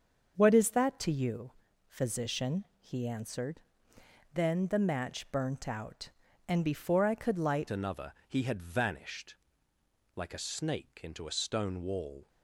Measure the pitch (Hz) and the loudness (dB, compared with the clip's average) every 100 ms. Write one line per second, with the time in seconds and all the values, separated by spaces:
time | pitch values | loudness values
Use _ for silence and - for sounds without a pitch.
0 | _ _ _ - 208 226 214 247 262 - | _ _ _ 6 10 10 6 2 2 0
1 | - 143 127 110 120 - _ _ _ - | -2 0 0 -2 -10 -18 _ _ _ -4
2 | 127 123 117 - 127 180 - _ - 127 | -2 -2 -4 -2 -2 -2 -6 _ -8 -6
3 | 120 113 110 - 127 160 _ _ _ - | -4 -6 -6 -6 -6 -8 _ _ _ -20
4 | - - - - 165 170 185 208 196 135 | -20 -20 -8 0 0 2 2 2 2 0
5 | 127 - - 139 131 139 - 110 110 - | -2 -8 -4 -2 -2 -4 -4 -6 -8 -12
6 | - _ _ _ - 175 156 147 - 175 | -18 _ _ _ -2 0 2 -2 2 4
7 | 208 226 - 185 156 147 - 98 98 80 | 4 0 -2 0 0 0 -2 -4 -2 -4
8 | 69 - _ 131 123 107 85 101 117 80 | -10 -14 _ -2 0 -4 -2 0 0 0
9 | - - - - _ _ _ _ _ _ | -10 -12 -14 -20 _ _ _ _ _ _
10 | _ - 87 82 - - 156 120 - - | _ -8 -6 -6 -8 -4 -2 -2 -6 -14
11 | 80 80 78 - - 110 104 90 87 95 | -12 -10 -6 -4 -2 0 0 -2 -2 -2
12 | 73 69 - _ | -4 -10 -20 _